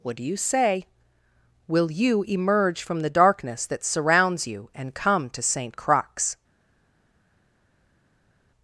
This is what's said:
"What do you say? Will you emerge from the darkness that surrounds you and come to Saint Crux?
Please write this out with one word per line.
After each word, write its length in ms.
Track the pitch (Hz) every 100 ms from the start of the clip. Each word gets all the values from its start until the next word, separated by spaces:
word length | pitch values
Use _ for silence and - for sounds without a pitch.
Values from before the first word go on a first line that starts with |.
"What 140 | 127
do 80 | 117
you 120 | 127
say? 520 | 202 - 262 233 190 - _ _ _ _ _ _ _ -
Will 240 | 165 170
you 320 | 156 254 220
emerge 580 | 202 196 185 208 190 170
from 200 | - 170
the 80 | 151
darkness 580 | 170 185 190 131 117 -
that 180 | 139
surrounds 640 | - 170 151 170 185 175 123
you 220 | 101 113
and 200 | - 131
come 340 | - 196 196 127
to 120 | -
Saint 340 | - 139 120
Crux? 640 | - - 143 - - - - _ _ _ _ _ _ _ _ _ _ _ _ _ _ _ _ _ _ _ _ _ _